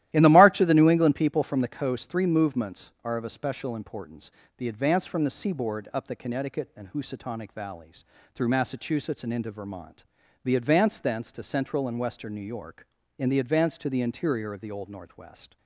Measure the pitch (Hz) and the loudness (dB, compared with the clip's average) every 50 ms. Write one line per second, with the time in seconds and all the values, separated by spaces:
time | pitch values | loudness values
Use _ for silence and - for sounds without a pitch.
0 | _ _ - 156 160 156 156 175 196 196 - - 190 165 160 156 156 160 170 165 | _ _ 4 6 8 10 12 12 10 10 8 4 2 6 6 8 8 8 6 6
1 | 165 151 139 - 160 147 - 160 139 - 143 131 127 120 - - 147 131 127 117 | 4 2 4 2 0 0 0 -2 -2 0 -2 -2 -2 -2 -4 -6 -4 -4 -4 -4
2 | - - - 180 190 180 160 160 160 151 131 127 113 98 87 - - - _ _ | -8 -6 -2 -2 0 2 2 2 2 2 0 -4 -4 -4 -10 -16 -20 -20 _ _
3 | _ 117 117 117 113 110 - - - 143 - - - 131 117 110 104 - - 104 | _ -6 -6 -4 -6 -8 -10 -6 -6 -6 -6 -6 -8 -8 -8 -8 -10 -10 -12 -12
4 | 90 76 80 71 - - _ _ _ _ _ _ 123 117 110 107 139 147 165 190 | -12 -12 -16 -20 -20 -20 _ _ _ _ _ _ -8 -8 -4 -2 0 2 2 0
5 | - - - 170 151 135 - - - 208 175 135 123 110 107 107 101 - - 135 | 0 -4 -2 -2 -2 -2 -2 -4 -6 -4 -4 -2 -4 -4 -4 -6 -8 -6 -8 -8
6 | - - 127 _ - 120 120 131 139 135 - 160 131 _ _ 110 101 92 - 147 | -6 -8 -12 _ -6 -6 -6 -4 -6 -6 -6 -8 -8 _ _ -18 -18 -10 -8 -8
7 | 135 - 139 113 - 131 113 113 110 98 _ 107 101 98 92 85 80 80 82 - | -8 -8 -12 -10 -8 -8 -8 -8 -10 -12 _ -12 -10 -10 -12 -14 -18 -20 -20 -20
8 | - _ _ - _ _ _ - 123 117 127 131 123 - - 117 - - 160 147 | -20 _ _ -20 _ _ _ -4 -2 0 2 0 0 -2 -6 -12 -6 -4 -4 -4
9 | - - 147 - - 117 117 120 110 113 101 104 101 101 98 90 80 78 78 - | -2 -4 -8 -6 -6 -6 -6 -4 -6 -6 -8 -10 -10 -10 -10 -10 -12 -16 -20 -20
10 | _ _ _ _ _ _ _ _ _ 131 127 127 120 135 156 175 208 - - - | _ _ _ _ _ _ _ _ _ 0 0 0 2 2 2 4 4 2 0 -2
11 | - 135 113 113 117 - - - 107 - - 139 131 - - 143 135 123 113 120 | -4 -4 -4 -4 -8 -10 -12 -12 -10 -4 -4 -4 -4 -2 -4 -4 -4 -4 -4 -4
12 | 123 117 - - - 110 104 104 98 104 120 107 80 80 - - - _ _ _ | -6 -6 -6 -8 -12 -10 -8 -8 -8 -8 -10 -10 -12 -14 -20 -20 -20 _ _ _
13 | _ _ _ - 135 127 139 139 127 120 156 156 165 165 - - - 147 131 127 | _ _ _ -4 -2 0 0 0 0 0 2 2 2 0 -2 -6 -6 -4 -2 0
14 | 123 120 120 - - 160 135 113 107 107 104 98 107 107 101 101 98 95 101 95 | -2 -2 -4 -2 -2 -2 -2 -2 -4 -6 -8 -10 -10 -10 -8 -10 -10 -10 -12 -16
15 | 87 - - - 90 82 80 - - - _ _ _ | -16 -18 -20 -20 -20 -20 -20 -20 -20 -20 _ _ _